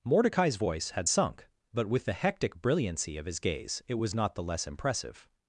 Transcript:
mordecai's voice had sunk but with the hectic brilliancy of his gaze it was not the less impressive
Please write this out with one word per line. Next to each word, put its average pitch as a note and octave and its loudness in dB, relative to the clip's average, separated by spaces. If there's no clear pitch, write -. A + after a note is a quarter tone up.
mordecai's F3 4
voice G2 -2
had F2+ -2
sunk - 0
but A2 0
with B2+ 2
the G#2+ -2
hectic C3 -2
brilliancy G#2 0
of D2+ -8
his F2 -6
gaze D2 -4
it B2 -4
was F#2 -2
not A2 0
the F2+ -6
less E2+ -4
impressive - -6